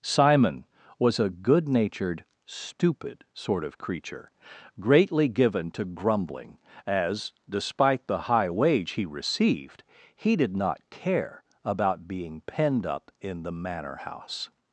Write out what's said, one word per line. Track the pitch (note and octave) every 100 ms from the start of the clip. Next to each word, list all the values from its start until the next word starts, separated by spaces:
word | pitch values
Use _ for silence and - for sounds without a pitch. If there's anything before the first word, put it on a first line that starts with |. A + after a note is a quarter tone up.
Simon | - - C#3+ D3 G#2+ C2 - _ - -
was | B2 A2
a | G2+
good | F2 G2+ D#3+ D3+
natured, | B2+ G#2 - F#2 E2 - _ -
stupid | - - - F3 D3+ - - _
sort | - - F#2+
of | D2+ -
creature, | - E2+ - - - _ - - - -
greatly | G2+ C#3+ G3 D#3 D3
given | G#2+ B2 F#2+ E2+
to | -
grumbling, | F#2+ F2 G#2 G#2 E2 B1+ A#1 - _ - -
as, | G2 F2 G#2+ - _ -
despite | G2+ - - C3+ C3+ -
the | F#2
high | - A#2 F#2
wage | F2+ D3+ C3+ E2+
he | - F2+
received, | D2 - - A3 D2+ C2+ - _ - - _
he | G#3+ A3
did | A#2 G2
not | F#2+ - _
care | - F3+ F3 - - _ _
about | G#2+ G2+ G2 F2 E2+
being | F#2+ E2 D#2 -
penned | - D3+ B2+ F2
up | C#2+ _ _
in | G2 F2
the | E2
Manor | E2+ F2+ E2+ C#2+ C2+
House. | - - - - - _ _